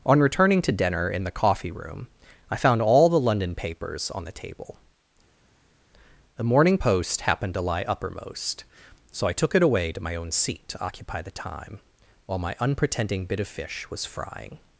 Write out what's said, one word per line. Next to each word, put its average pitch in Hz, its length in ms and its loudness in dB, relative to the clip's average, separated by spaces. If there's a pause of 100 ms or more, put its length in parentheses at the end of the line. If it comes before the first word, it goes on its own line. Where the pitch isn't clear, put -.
On 139 160 6
returning 185 440 4
to - 80 2
dinner 90 400 0
in 95 140 -2
the 90 120 -6
coffee 98 320 2
room, 87 380 -12 (420)
I 104 60 -4
found 120 260 4
all 123 260 6
the 170 120 4
London 104 340 2
papers 82 580 -8
on 87 140 -8
the 80 60 -12
table. - 480 -14 (1600)
The 117 60 -6
Morning 151 360 6
Post 98 460 0
happened 90 320 0
to 92 60 -2
lie 90 280 -2
uppermost, - 760 -8 (460)
so - 160 -4
I 87 60 2
took - 240 0
it 175 80 6
away 92 280 2
to - 80 -8
my 85 140 -6
own 85 160 -6
seat - 380 -4
to - 180 -8
occupy - 380 -8
the 92 80 -12
time, - 500 -12 (460)
while 95 120 -2
my 87 220 -2
unpretending 113 640 0
bit 98 160 -4
of 101 80 -4
fish - 460 -10
was - 140 -8
frying. - 520 -12 (220)